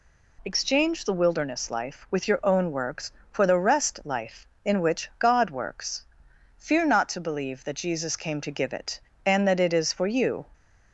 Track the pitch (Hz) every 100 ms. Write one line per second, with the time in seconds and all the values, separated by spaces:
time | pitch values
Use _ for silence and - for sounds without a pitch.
0 | _ _ _ - 202 - - 269 320 330
1 | - 185 175 160 143 123 - 117 127 -
2 | - 190 - 208 202 190 180 135 127 139
3 | - - - - 190 180 190 294 - -
4 | 151 127 113 - - _ - 202 165 170
5 | - - 233 247 208 135 101 - - -
6 | _ _ - _ - _ - 311 320 208
7 | - 180 165 147 135 131 - 143 180 165
8 | 160 - 160 147 147 143 131 117 - -
9 | _ _ - 196 196 180 175 170 160 -
10 | 190 254 180 101 - - _ _ _